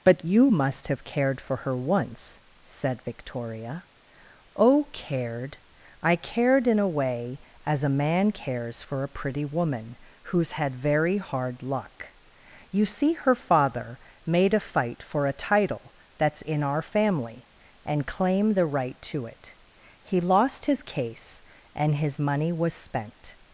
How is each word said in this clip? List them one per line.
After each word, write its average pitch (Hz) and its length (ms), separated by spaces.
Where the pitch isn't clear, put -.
"But 185 220
you 220 240
must 143 400
have 135 160
cared 135 380
for 131 160
her 131 180
once," 131 640
said - 360
Victoria. 117 800
"Oh, 277 360
cared! 123 680
I 170 140
cared 247 520
in 214 120
a 202 80
way, 131 520
as 147 180
a 143 60
man 160 420
cares 120 500
for 135 220
a 143 60
pretty 143 340
woman 139 540
who's 170 280
had 139 240
very 151 420
hard 127 440
luck. - 520
You 202 140
see 302 280
her 254 220
father 127 640
made 185 280
a 208 60
fight - 440
for 143 220
a 139 80
title 190 600
that's 151 260
in 147 200
our 143 180
family, 147 680
and 147 220
claim 196 460
the 180 120
right 135 360
to 131 240
it. - 300
He 180 200
lost 180 440
his 277 160
case, - 600
and 151 200
his 147 220
money 147 340
was 165 220
spent. - 640